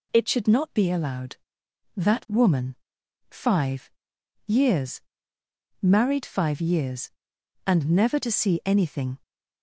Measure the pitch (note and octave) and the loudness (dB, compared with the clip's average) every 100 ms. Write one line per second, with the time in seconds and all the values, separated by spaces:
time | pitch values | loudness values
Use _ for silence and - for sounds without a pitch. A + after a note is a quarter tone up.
0 | _ A#3 A3+ B3 G#3+ A#3 D#4 - F#3 F3 | _ 0 0 -2 2 2 2 0 0 0
1 | D3 B2+ B2+ - _ _ _ _ _ - | -4 -6 -8 -12 _ _ _ _ _ -2
2 | F3+ A#3 - G#3 A3+ C3+ B2+ - _ _ | 0 0 -2 2 2 2 -4 -10 _ _
3 | _ _ _ - B3+ F3+ C3+ C3+ - _ | _ _ _ -4 0 0 0 -6 -12 _
4 | _ _ _ _ - A3+ C#4 E3 C3 - | _ _ _ _ -2 0 2 0 -2 -10
5 | _ _ _ _ _ _ _ _ F3+ G3+ | _ _ _ _ _ _ _ _ 2 4
6 | B3+ C#4+ - - D#3 D3 E3 F3 C3+ B2+ | 2 -2 -4 -2 -2 -2 -2 -2 -2 -8
7 | - _ _ _ _ _ - F3+ D3 F3 | -12 _ _ _ _ _ 0 0 2 2
8 | A#3 D4 A#3+ - G3+ E3+ - G3+ E3+ - | 2 0 -2 -4 -2 -2 0 0 0 -4
9 | C3 C3 _ _ _ _ | -6 -8 _ _ _ _